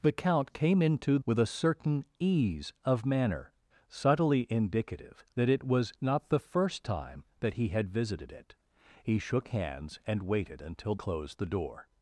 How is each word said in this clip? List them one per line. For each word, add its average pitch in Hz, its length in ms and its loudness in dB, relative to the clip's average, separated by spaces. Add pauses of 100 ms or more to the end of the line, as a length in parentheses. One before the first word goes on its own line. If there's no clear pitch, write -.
The 151 100 6
Count 160 420 0
came 175 280 4
into 143 440 4
with 120 120 2
a 117 80 6
certain 151 580 0 (160)
ease 123 540 0 (100)
of 123 220 0
manner 127 460 0 (400)
subtly 143 580 2
indicative 110 760 -4 (120)
that 120 140 2
it 131 140 2
was 127 380 0
not 139 280 -2
the 151 100 2
first - 440 -2
time 73 400 -6 (180)
that 110 140 -2
he 113 140 -2
had 104 200 -2
visited 104 440 -4
it. - 220 -20 (480)
He 110 160 2
shook - 300 -2
hands 76 560 -6
and 107 180 -2
waited 92 380 -4
until 87 360 -4
closed 78 420 -6
the 98 80 -2
door. 85 420 -6 (140)